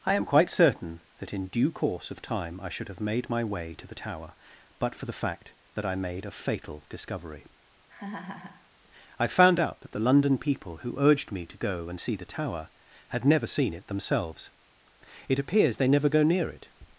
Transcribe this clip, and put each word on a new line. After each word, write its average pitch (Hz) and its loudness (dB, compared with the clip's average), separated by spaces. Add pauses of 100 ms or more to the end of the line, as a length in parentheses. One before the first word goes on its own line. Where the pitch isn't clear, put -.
I 98 2
am 101 0
quite 165 6
certain 95 2 (180)
that - -8
in 95 -4
due 120 2
course 110 -4
of - -10
time 92 -4
I 92 -8
should 117 -8
have 92 -12
made 107 -2
my 117 0
way 87 -4
to - -16
the - -14
Tower 82 -10 (460)
but 120 -2
for - -8
the 110 -6
fact - -6 (180)
that 104 -4
I 95 -2
made 92 -4
a 101 -8
fatal 87 -6
discovery. 82 -10 (1700)
I 120 2
found 180 6
out 156 -2
that - -18
the 107 -2
London 135 6
people 95 -4
who - -6
urged 143 4
me 92 -4
to - -18
go 90 -2
and 87 -6
see 110 -2
the - -10
Tower 92 -6 (400)
had 120 -4
never 139 4
seen 120 0
it 85 -12
themselves. 98 -4 (760)
It 135 2
appears 147 2
they 131 4
never 139 4
go 151 4
near 165 2
it. 73 -16 (280)